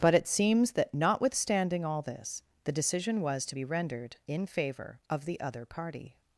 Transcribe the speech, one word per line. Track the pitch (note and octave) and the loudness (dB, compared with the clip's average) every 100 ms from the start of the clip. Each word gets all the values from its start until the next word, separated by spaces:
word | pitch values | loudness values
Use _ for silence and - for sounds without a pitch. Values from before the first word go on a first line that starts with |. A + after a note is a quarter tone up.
But | E3+ | 8
it | E3+ - | 6 4
seems | - G#3 A3+ A#3+ | 2 4 4 4
that | - C#3 | 2 0
notwithstanding | C#3+ E3 G#3+ C4 - - G3 F#3 F3 | 2 2 4 2 0 0 2 2 0
all | D#3+ D#3 | -2 -4
this, | C#3 B2+ - - _ _ | -4 -8 -10 -12 _ _
the | - | -4
decision | C#3+ D3+ F3+ G3 A3 | 0 0 0 0 0
was | D3+ C#3 | 0 -2
to | - | -4
be | C3+ | -6
rendered | C3 E3 E3+ A#2+ A#2+ - - | -2 -2 -2 -4 -8 -12 -6
in | D3+ F#3+ | -4 -2
favor | - C#3 C3 - A2+ _ | -2 -2 -4 -10 -14 _
of | D3+ | -4
the | D3 F3 | -4 -4
other | C#3 A#2 | -6 -6
party. | A#2+ - E3 - C#3+ _ _ | -10 -8 -8 -8 -14 _ _